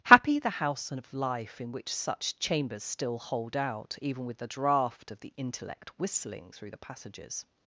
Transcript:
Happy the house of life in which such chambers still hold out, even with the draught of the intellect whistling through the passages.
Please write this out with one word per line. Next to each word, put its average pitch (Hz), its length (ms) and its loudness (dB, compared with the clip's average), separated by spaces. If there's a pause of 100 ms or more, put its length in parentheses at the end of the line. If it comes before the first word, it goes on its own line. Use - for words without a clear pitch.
Happy 285 340 10
the 262 100 -2
house 147 420 -2
of 131 220 -8
life 127 480 -4
in 120 100 -6
which - 220 -8
such - 460 -4
chambers 131 440 -2
still 120 340 -2
hold 117 380 -4
out, 123 460 -4
even 131 240 -2
with 120 140 -8
the 113 80 -6
draught 135 680 0
of 104 80 -12
the - 180 -14
intellect - 640 -8
whistling 101 540 -6
through 104 180 -12
the 104 80 -12
passages. - 680 -12 (240)